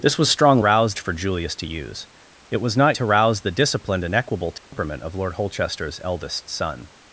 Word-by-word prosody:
This 145 +1 +3
was 155 -4 +5
strong 140 -6 +6
rouse 110 0 +4
for 95 - -4
Julius 85 0 -4
to 85 - -7
use. 80 -3 -9 0.4
It - - -1
was 120 0 -2
not 145 +2 +5
to 130 - -3
rouse 105 0 +4
the 100 -2 -3
disciplined 100 -6 0
and 85 +5 -3
equable 110 -8 -1
temperament 75 -2 -9
of 80 +3 -10
Lord 95 -1 -5
Holchester's 100 -2 -4
eldest 90 -3 -6
son. - - -6
105 Hz, 195 wpm, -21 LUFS, 90-120 Hz, 0.4 s, strong